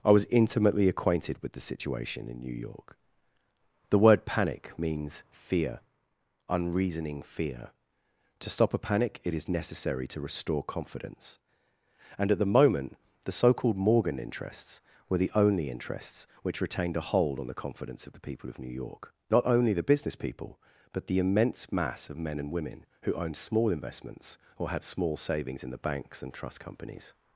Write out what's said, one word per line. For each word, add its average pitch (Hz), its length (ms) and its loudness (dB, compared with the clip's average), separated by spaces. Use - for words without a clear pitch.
I 107 80 6
was 104 200 8
intimately 107 580 6
acquainted 85 540 0
with - 100 -8
the - 60 -12
situation 58 680 -6
in 60 120 -10
New 62 140 -8
York. 57 440 -12
The 101 80 6
word 107 260 8
"panic" - 500 -2
means 78 560 -4
fear, 76 500 -4
unreasoning 87 720 -2
fear; 64 480 -8
to - 100 -8
stop - 240 2
a 101 60 -2
panic 104 440 0
it 82 120 -2
is 78 120 -4
necessary 78 600 -2
to - 140 -6
restore 73 420 -2
confidence; - 720 -10
and 98 140 2
at 92 80 4
the 98 160 2
moment 104 420 4
the 95 60 -4
so 123 220 6
called 113 240 0
Morgan 95 400 4
interests - 640 -10
were 92 120 0
the 90 160 2
only 101 340 4
interests - 560 -8
which 92 200 -2
retained 87 360 0
a 80 40 0
hold 78 380 2
on 65 60 -6
the 64 160 -8
confidence 62 460 -8
of 64 60 -16
the - 120 -20
people 65 240 -8
of 58 80 -12
New 64 160 -10
York 60 400 -10
not 117 160 6
only 120 280 4
the 85 100 2
business 143 320 2
people, - 440 -8
but 92 120 -4
the 92 140 2
immense 101 520 2
mass 80 380 -4
of 73 80 -10
men 78 220 -4
and 73 120 -6
women 78 360 -6
who 98 100 0
owned 82 240 -4
small 110 320 0
investments 69 680 -8
or 85 140 -4
had 87 120 -4
small 82 320 -2
savings 69 480 -4
in 64 60 -8
the 62 80 -8
banks - 460 -6
and 65 100 -10
trust - 260 -10
companies. - 540 -14